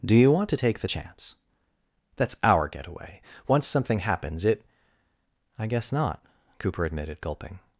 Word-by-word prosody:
"Do 110 - +4
you 125 +4 +9
want 190 +8 +2
to 150 - +1
take 120 -5 0
the - - -5
chance? - - -7 0.8
That's - - 0
our - - +5
getaway. - - -14 0.3
Once 135 +2 +4
something 120 -7 +2
happens 80 +1 -3
it...." 110 - +2 0.9
"I 110 - -5
guess 120 0 -1
not," 150 +2 -2 0.4
Cooper 85 - -3
admitted, 75 -1 -8
gulping. 95 -1 -9
115 Hz, 155 wpm, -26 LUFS, 90-135 Hz, 0.9 s, you